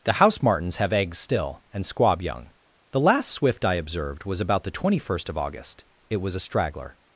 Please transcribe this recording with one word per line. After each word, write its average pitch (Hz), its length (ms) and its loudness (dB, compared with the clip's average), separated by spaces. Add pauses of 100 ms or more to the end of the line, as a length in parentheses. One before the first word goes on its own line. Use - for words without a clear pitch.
The 113 100 2
house 214 280 6
martins 90 360 2
have 101 160 0
eggs 98 260 0
still, 78 420 -2 (100)
and 98 140 -4
squab 92 380 2
young. 62 260 -6 (420)
The 139 80 0
last 220 300 4
swift - 340 2
I 92 120 2
observed 78 500 -6
was 95 160 -4
about 98 220 0
the 98 80 -6
twenty 190 260 0
first - 320 -4
of 78 80 -6
August; 71 480 -6 (240)
it 107 80 -2
was 92 160 -2
a 92 60 -4
straggler. 76 580 -4 (180)